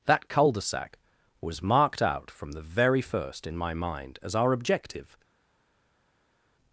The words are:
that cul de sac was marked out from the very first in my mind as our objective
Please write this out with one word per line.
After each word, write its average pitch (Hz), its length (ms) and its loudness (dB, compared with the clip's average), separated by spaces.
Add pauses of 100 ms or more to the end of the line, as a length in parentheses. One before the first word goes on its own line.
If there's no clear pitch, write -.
that - 200 2
cul 147 240 4
de 104 100 -4
sac - 360 -6 (440)
was 82 200 -8
marked 135 400 2
out 71 300 -2
from 73 220 -12
the 78 80 -12
very 120 400 4
first 80 440 -6
in 80 100 -8
my 85 200 -4
mind 76 480 -6
as 95 100 -8
our 120 180 2
objective 123 680 -4 (1600)